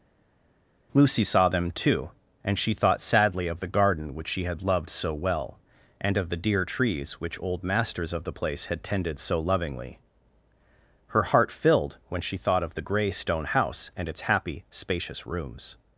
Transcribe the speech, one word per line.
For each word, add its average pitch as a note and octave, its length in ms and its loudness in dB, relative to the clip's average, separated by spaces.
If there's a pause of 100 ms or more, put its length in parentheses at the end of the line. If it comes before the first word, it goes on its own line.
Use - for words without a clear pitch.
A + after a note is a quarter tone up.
(920)
Lucy C3+ 300 6
saw F#2+ 240 6
them, F2 240 2
too, E2 400 0 (320)
and G2+ 160 0
she A2 140 0
thought - 280 2
sadly F#2 460 2
of E2+ 140 -4
the F#2 60 -4
garden F2 460 2
which D#2 140 -8
she - 160 -4
had F2 200 -4
loved F2+ 260 0
so - 240 -2
well, D#2+ 440 -2 (440)
and G2 160 0
of F2 140 -2
the F2+ 60 -2
dear F#2+ 280 2
trees F2 580 -2
which E2 220 -6
old F2+ 200 -4
masters F#2 520 -2
of E2 100 -4
the E2 80 -6
place D2+ 340 -2
had E2+ 160 -4
tended E2+ 360 -4
so E2+ 200 0
lovingly. D#2+ 600 -4 (1120)
Her G#2 160 2
heart - 260 4
filled G#2 480 2 (100)
when F2+ 140 -2
she - 160 -4
thought F#2 240 2
of D#2+ 100 -6
the D#2+ 100 -6
grey G2+ 280 0
stone E2 340 0
house - 520 -2
and F2 120 -4
its - 140 -6
happy, F#2 480 0
spacious - 560 -4
rooms. C#2 520 -8 (180)